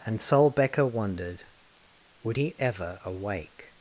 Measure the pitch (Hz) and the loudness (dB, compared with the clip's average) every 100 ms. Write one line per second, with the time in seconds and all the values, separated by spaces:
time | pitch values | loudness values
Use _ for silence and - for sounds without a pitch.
0 | - 107 - 143 147 143 135 - 135 113 | -4 -2 4 6 6 4 0 2 0 0
1 | 101 90 87 87 - - _ _ _ _ | -4 -4 -8 -10 -18 -20 _ _ _ _
2 | _ _ 113 117 147 - 131 95 85 92 | _ _ -6 -2 -4 -2 -4 -2 -8 -8
3 | 95 92 98 95 78 - - - | -10 -8 -6 -6 -8 -20 -20 -20